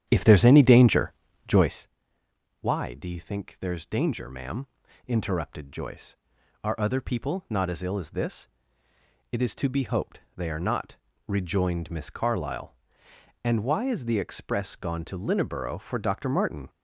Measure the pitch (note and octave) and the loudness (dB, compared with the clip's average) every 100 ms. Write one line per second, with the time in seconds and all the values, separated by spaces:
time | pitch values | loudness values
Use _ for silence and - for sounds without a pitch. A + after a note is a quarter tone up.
0 | _ G#2+ - F#2+ A#2+ D3 B2+ B2 A#2+ D2 | _ 4 8 8 10 8 10 10 8 6
1 | - _ _ _ - G2+ D#2 - - _ | -2 _ _ _ 2 4 4 0 -10 _
2 | _ _ _ _ _ _ G#2+ D#3 C#2+ C2 | _ _ _ _ _ _ -4 -4 -6 -10
3 | F2+ F2 - G2+ - - F#2 F2 - A2 | -8 -10 -8 -10 -10 -10 -6 -6 -6 -4
4 | D#3+ A#2+ B1 C2 - G2 C#3 _ _ _ | -4 -4 -10 -12 -8 -8 -10 _ _ _
5 | - A2+ G2+ F2+ D2+ D#2+ C#2 D2 B1+ - | -4 -4 -2 -4 -4 -12 -12 -10 -10 -12
6 | - - _ _ _ _ G#2+ - G#2 C3 | -18 -20 _ _ _ _ -6 -2 -2 -2
7 | - A#2+ C3+ F#3 _ G#2 F2+ D#2+ F2+ G2+ | -4 -6 -4 -8 _ -2 -2 -4 -4 -4
8 | D#2 F#2 E3 - - _ _ _ _ _ | -6 -6 -6 -8 -16 _ _ _ _ _
9 | _ _ _ A#2 A#2+ - C3+ C3+ B2+ A2 | _ _ _ -4 -2 -2 -2 -2 -2 -4
10 | - - _ - E2+ D#2 F#2 A#2 - - | -4 -14 _ -6 -4 -2 -2 -4 -6 -20
11 | _ _ - G2+ F2 G2 F2+ F2 D#2+ E2 | _ _ -4 -4 0 0 0 -2 -4 -6
12 | - - A#2+ G#2+ C#2+ C2 - _ _ _ | -6 -4 -2 -2 -4 -8 -12 _ _ _
13 | _ - _ _ A#2+ A2+ A2+ E3 C4 G#3 | _ -20 _ _ -2 -2 0 -2 -2 -4
14 | A#2 A2 F2 - - G#2+ - - F2 E2 | -2 -2 -2 -8 -4 -4 -4 -6 -6 -6
15 | E2 F#2 A2 G#3 G#2 D2 B1 E2 - A#2+ | -6 -8 -4 -2 -2 -6 -6 -8 -8 -4
16 | G2+ G2 B2+ D3 G#3 D2 C2+ _ | -4 -4 -2 -2 -4 -6 -12 _